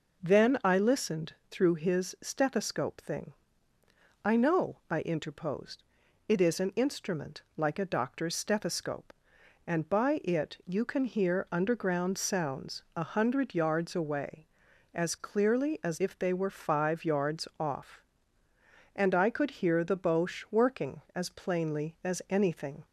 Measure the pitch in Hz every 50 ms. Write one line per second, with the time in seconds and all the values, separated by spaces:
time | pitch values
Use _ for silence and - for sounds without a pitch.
0 | _ _ _ _ - 160 196 208 220 240 277 - - 190 180 190 202 226 269 269
1 | - - 160 160 160 - - _ _ _ - - 196 170 175 160 151 190 180 180
2 | 185 - - _ - - - - 269 262 - 220 - - - 175 143 104 - -
3 | - - 156 143 - 151 - _ _ _ _ _ _ _ _ _ _ _ _ _
4 | _ _ _ _ - 202 226 233 240 294 349 370 - - 127 _ _ _ 170 156
5 | - - 165 151 - 156 147 - - 151 123 - - - - _ _ _ _ _
6 | _ _ _ _ _ - 214 190 185 170 160 - 185 190 - 214 254 285 - -
7 | - - 175 143 139 143 151 - _ _ _ - 156 151 151 - 196 185 - 160
8 | 120 - _ - 165 170 - - - - 208 214 - 175 - - - - - -
9 | - _ - _ _ _ _ _ - - _ _ _ - 170 160 156 _ 196 208
10 | 240 277 311 294 - 180 175 156 - - - - _ - 180 202 240 - - 294
11 | 269 226 - 220 190 175 175 190 - _ - 170 185 220 247 - - 185 180 175
12 | 180 185 196 - - - 208 185 165 143 135 - - - - - _ _ _ 170
13 | 160 - - 214 220 240 247 277 269 - - 170 156 160 156 165 170 - - 185
14 | 160 147 147 143 - - - - - _ _ _ _ _ _ _ _ _ - -
15 | 170 160 - _ - - - 208 202 214 233 254 277 302 311 - - 170 160 -
16 | 185 190 - _ 190 180 185 180 190 196 - - - - 156 147 151 156 160 165
17 | - 165 151 143 139 147 160 160 - - _ - 160 147 135 - - - - -
18 | _ _ _ _ _ _ _ _ _ _ _ _ _ _ - - - _ _ -
19 | 202 190 185 175 185 233 - - 294 262 - - - 175 165 170 170 170 196 180
20 | - 175 165 165 175 175 - - - _ - 220 240 262 262 - 156 135 - -
21 | - _ _ 180 175 - _ - - 196 175 170 165 156 151 151 151 160 - _
22 | - 180 180 - - - 185 196 214 180 156 - - 139 143 156 - _